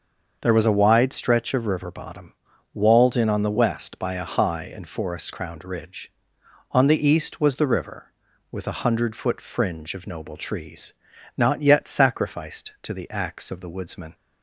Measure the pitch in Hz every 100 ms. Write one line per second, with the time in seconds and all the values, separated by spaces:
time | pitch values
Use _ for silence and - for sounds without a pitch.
0 | _ _ _ _ 123 113 110 101 104 113
1 | 131 - - 117 - 127 113 92 90 104
2 | 104 92 90 _ _ _ _ 113 107 113
3 | 123 123 110 107 104 107 110 78 - -
4 | 92 92 92 - 98 82 82 98 85 -
5 | 95 87 - - 87 82 92 90 80 -
6 | - _ _ _ _ _ _ 127 139 156
7 | 147 156 - - 151 - 143 104 - -
8 | - _ _ _ _ 107 104 95 123 113
9 | 117 110 123 - - - 101 82 78 95
10 | 95 85 80 78 - 92 80 85 - _
11 | _ - - - 123 143 143 143 - -
12 | 135 - 98 - 80 - - _ - 92
13 | - 104 90 - - 87 87 90 90 -
14 | 82 - _ _